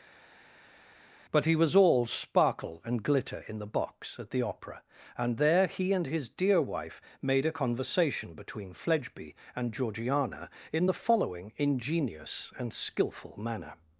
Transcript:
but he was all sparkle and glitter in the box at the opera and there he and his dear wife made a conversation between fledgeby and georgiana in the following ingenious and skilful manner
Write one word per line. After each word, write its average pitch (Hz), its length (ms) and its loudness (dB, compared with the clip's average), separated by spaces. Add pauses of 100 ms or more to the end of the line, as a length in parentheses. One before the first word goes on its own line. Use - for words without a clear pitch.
(1300)
but 151 160 4
he 160 100 6
was 156 200 4
all 151 300 8
sparkle 113 760 0
and 117 180 0
glitter 131 460 0
in 107 100 -8
the 104 80 -6
box - 520 -6
at 110 120 -10
the 127 120 0
opera - 400 -6 (360)
and 120 180 0
there 160 320 4
he 185 240 -2
and 180 140 0
his 139 240 -4
dear 185 320 2
wife 85 400 -6 (180)
made 135 240 2
a 156 80 0
conversation 123 840 0
between 98 380 -10
fledgeby 113 640 -4 (180)
and 123 200 -2
georgiana 113 760 -2 (220)
in 165 140 2
the 185 100 2
following 107 640 0
ingenious 139 1000 -2
and 120 120 -4
skilful - 680 -4
manner 104 380 -6 (240)